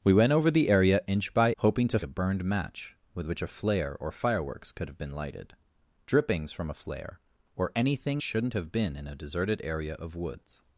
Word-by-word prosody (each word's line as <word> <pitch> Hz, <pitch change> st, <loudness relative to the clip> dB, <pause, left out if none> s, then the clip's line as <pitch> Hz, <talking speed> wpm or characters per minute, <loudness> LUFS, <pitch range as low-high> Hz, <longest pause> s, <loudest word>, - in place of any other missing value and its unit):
We 95 Hz, -1 st, +7 dB
went 115 Hz, +7 st, +7 dB
over 160 Hz, +2 st, +6 dB
the 160 Hz, -5 st, +4 dB
area 95 Hz, -1 st, +6 dB
inch 100 Hz, 0 st, -1 dB
by 115 Hz, 0 st, +5 dB
hoping 105 Hz, +3 st, +3 dB
to 110 Hz, -, +2 dB
a 65 Hz, -, -8 dB
burned 95 Hz, +2 st, -1 dB
match 95 Hz, -2 st, -4 dB, 0.2 s
with -, -, -6 dB
which -, -, -4 dB
a -, -, -3 dB
flare 95 Hz, -9 st, -1 dB
or -, -, -5 dB
fireworks -, -, -2 dB
could -, -, -7 dB
have -, -, -17 dB
been 70 Hz, -1 st, -8 dB
lighted, 75 Hz, -2 st, -9 dB, 0.5 s
drippings 75 Hz, -3 st, +2 dB
from 85 Hz, -3 st, -6 dB
a 75 Hz, -, -8 dB
flare, -, -, -10 dB, 0.3 s
or 90 Hz, -1 st, -1 dB
anything 140 Hz, +3 st, +1 dB
shouldn't 120 Hz, 0 st, -1 dB
have 85 Hz, -6 st, -4 dB
been 105 Hz, -10 st, -1 dB
in 70 Hz, 0 st, -10 dB
a 70 Hz, 0 st, -10 dB
deserted 85 Hz, +9 st, -2 dB
area 80 Hz, -1 st, -4 dB
of 85 Hz, 0 st, -11 dB
woods. 85 Hz, -1 st, -9 dB
95 Hz, 205 wpm, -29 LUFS, 80-110 Hz, 0.5 s, We